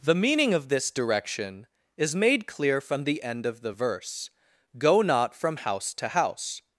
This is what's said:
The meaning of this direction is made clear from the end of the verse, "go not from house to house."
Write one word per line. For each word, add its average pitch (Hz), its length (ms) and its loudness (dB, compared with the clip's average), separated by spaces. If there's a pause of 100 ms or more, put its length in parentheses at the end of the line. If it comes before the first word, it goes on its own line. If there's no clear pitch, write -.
The 160 120 4
meaning 262 400 2
of 139 140 -2
this 135 200 0
direction 104 760 -2 (280)
is 151 200 -2
made 220 320 2
clear 139 340 0
from 143 220 -4
the 147 180 -2
end 117 240 -6
of 113 160 -4
the 113 100 -4
verse, 104 600 -6 (480)
"go 156 240 6
not 127 340 2
from 160 220 -2
house - 380 -4
to 127 120 -6
house." - 540 -2 (160)